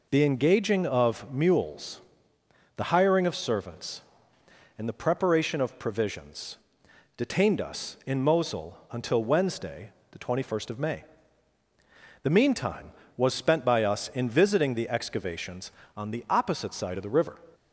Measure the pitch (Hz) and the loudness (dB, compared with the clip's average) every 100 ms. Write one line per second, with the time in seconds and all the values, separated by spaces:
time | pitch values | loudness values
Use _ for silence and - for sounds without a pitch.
0 | _ 139 147 131 147 208 208 196 170 127 | _ 2 4 4 4 4 4 0 2 4
1 | 120 110 107 135 170 160 80 73 - - | 2 2 -8 0 4 4 0 -8 -14 -16
2 | _ _ _ _ _ _ _ - 117 170 | _ _ _ _ _ _ _ -8 2 4
3 | 196 190 175 - - 107 90 82 - - | 6 4 2 -2 -2 -2 -4 -14 -14 -14
4 | _ _ _ _ _ - - - 113 - | _ _ _ _ _ -20 -20 -8 -8 -2
5 | 160 175 185 160 156 156 127 - 120 107 | 0 2 4 2 2 -2 -2 -2 -4 0
6 | 107 - 71 73 - - _ _ _ - | -2 -2 -14 -14 -14 -16 _ _ _ -20
7 | _ - 120 - 208 151 76 71 - - | _ -8 -4 2 4 2 -4 -8 -12 -12
8 | - 135 139 165 160 95 80 - _ 120 | -6 0 2 2 0 -6 -8 -16 _ -10
9 | - 120 113 156 190 - 87 73 104 _ | 0 0 2 2 2 -4 -10 -12 -16 _
10 | _ - - 123 131 107 - 110 156 92 | _ -14 -4 -4 -2 -6 -6 -6 -6 -6
11 | - _ _ _ _ _ _ _ _ - | -12 _ _ _ _ _ _ _ _ -20
12 | - - 135 180 277 247 107 - - - | -20 -6 2 4 4 2 -4 -8 -16 -20
13 | - - 127 - - 160 123 117 104 104 | -20 0 0 2 2 2 4 4 2 0
14 | - 127 123 123 202 202 143 117 113 117 | -4 -4 0 2 4 4 0 0 -2 -4
15 | - 113 95 85 - 90 - - - - | -4 -6 -6 -8 -10 -12 -14 -18 -18 -10
16 | 104 117 - 202 202 160 107 - 92 92 | -8 -8 0 0 0 -4 -6 -6 -6 -6
17 | 101 135 170 - - _ _ | 0 0 0 -6 -20 _ _